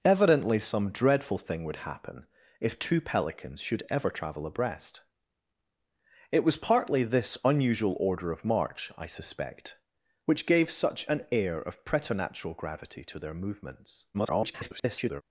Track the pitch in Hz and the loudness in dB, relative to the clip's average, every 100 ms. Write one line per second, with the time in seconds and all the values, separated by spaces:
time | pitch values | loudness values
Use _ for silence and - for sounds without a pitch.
0 | 180 190 196 147 110 110 - 107 101 101 | 4 6 6 6 4 4 4 2 -2 2
1 | 127 139 - 95 - 82 80 - - 73 | 4 4 0 -6 -4 -6 -4 -6 -8 -10
2 | - 64 - _ _ _ 113 - - 170 | -12 -14 -18 _ _ _ -4 0 2 2
3 | - 104 80 - 67 73 - 113 - 139 | 2 0 0 -6 -12 -8 -4 -4 -2 -2
4 | 95 - 80 76 78 - 123 78 - - | -2 -2 -6 -6 -6 -4 -4 -4 -8 -8
5 | _ _ _ _ _ _ _ _ _ _ | _ _ _ _ _ _ _ _ _ _
6 | _ _ _ 160 160 - - 240 - 135 | _ _ _ 2 4 0 4 2 4 0
7 | 113 127 - - 127 147 127 110 107 - | 2 2 2 2 4 4 4 4 2 2
8 | 95 90 87 80 107 107 71 - - - | 0 0 -4 -4 0 0 0 -6 -12 -8
9 | 82 - - - 67 - - - _ _ | -4 0 0 -2 -8 -8 -16 -16 _ _
10 | _ _ - 151 - 170 160 - - - | _ _ 0 0 4 2 4 2 2 0
11 | - 151 - 120 95 82 - - - 151 | -2 -4 0 0 0 -2 -6 -10 -4 -4
12 | - 101 92 - 85 82 80 78 - - | -2 -4 -4 -6 -8 -8 -10 -10 -12 -14
13 | - 78 78 82 98 101 69 62 - - | -12 -10 -8 -6 -8 -8 -14 -14 -14 -14
14 | - 101 107 90 - - - - 123 - | -8 -4 -2 0 -2 -4 -12 -4 -2 0
15 | 120 71 _ | -2 -4 _